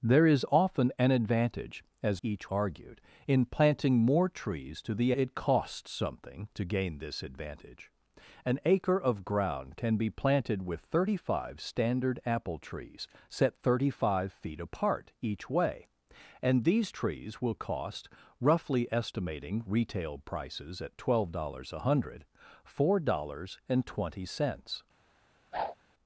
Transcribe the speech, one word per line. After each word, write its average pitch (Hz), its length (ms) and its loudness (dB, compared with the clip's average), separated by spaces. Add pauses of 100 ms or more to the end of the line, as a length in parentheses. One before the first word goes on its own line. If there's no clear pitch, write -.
There 131 220 8
is 151 260 6
often 143 460 4
an 127 140 4
advantage, 117 720 0 (180)
as 101 200 0
each 104 300 -4
argued, 98 560 -4 (240)
in 131 180 4
planting 147 540 4
more 147 320 4
trees - 520 -8
to 120 120 -4
the 120 200 2
it 131 200 -2
costs - 560 0
something 76 640 -8
to 104 100 -4
gain 92 320 -2
this 73 260 -8
advantage. 76 680 -12 (560)
An 127 180 0
acre 185 340 2
of 107 260 0
ground 80 520 -2
can 113 200 2
be 110 120 0
planted 127 560 0
with 85 160 -4
thirty 185 360 0
five 73 440 -4
standard 123 640 0
apple 113 320 -2
trees - 500 -12 (220)
set - 300 2
thirty 127 320 2
five 95 420 0
feet 78 260 -10
apart - 600 -4
each 107 300 -4
way, 151 360 -2 (540)
and 127 240 4
these 208 260 2
trees 85 480 -6
will 117 160 -2
cost, 80 540 -8 (320)
roughly 135 500 2
estimating 92 760 -4
retail 95 500 -2
prices 73 640 -10
at 73 160 -10
twelve 110 340 0
dollars 73 420 -6
a 78 80 -8
hundred, 127 440 0 (400)
four 185 340 2
dollars 80 600 -4 (100)
and 127 160 4
twenty 92 400 -6
cents. - 580 -6 (1200)